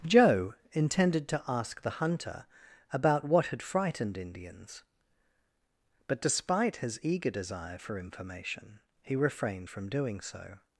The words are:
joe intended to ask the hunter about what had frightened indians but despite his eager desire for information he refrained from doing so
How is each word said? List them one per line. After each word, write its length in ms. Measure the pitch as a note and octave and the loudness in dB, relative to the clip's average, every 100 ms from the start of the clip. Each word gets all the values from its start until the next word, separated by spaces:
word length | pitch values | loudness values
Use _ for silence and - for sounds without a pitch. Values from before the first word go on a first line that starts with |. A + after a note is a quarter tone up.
joe 500 | D#3+ A3+ A3+ G2+ F#2 - _ | 8 8 8 6 0 -8 _
intended 560 | D#3+ D3+ - F3+ D#3+ D3 | 0 2 4 4 4 0
to 140 | D3+ - | -4 -2
ask 340 | A#2+ A2+ - | -2 -4 -6
the 80 | A2+ - | -6 -2
hunter 440 | D#3+ E3+ - E2 - - - - _ | 0 0 -4 -10 -14 -20 -20 -20 _
about 340 | C3+ D3+ D3 | 2 4 4
what 240 | C#3+ E3+ - | 6 4 4
had 140 | A#2+ | -6
frightened 560 | - F#3+ F#3+ - A2 F#2+ | -2 0 0 -2 -4 -4
indians 680 | F2+ F2+ F2+ F#2+ G#2 - _ _ _ _ _ _ _ _ _ _ _ _ - | -8 -10 -14 -16 -18 -20 _ _ _ _ _ _ _ _ _ _ _ _ -6
but 140 | C3+ | -2
despite 560 | D3+ - - F#3 A#3 - | 0 0 0 2 2 -2
his 220 | B2 G#2+ | -8 -4
eager 280 | D3+ F3+ C3+ | -2 0 -2
desire 480 | G2+ F#2 F#2+ E2 F2+ | -2 -6 -8 -8 -10
for 200 | - G2+ | -8 -8
information 800 | F#2 - F#2+ F#2 - - - G#2 _ _ | -8 -10 -12 -10 -10 -10 -12 -20 _ _
he 140 | - C3+ | -4 0
refrained 540 | C#3+ - A#2+ F#2+ F2+ | 0 0 -4 -4 -10
from 220 | - G2 | -10 -6
doing 300 | C#3 C3+ G2 | -4 -4 -6
so 400 | - F#2 F#2 F#2+ _ | -10 -14 -16 -18 _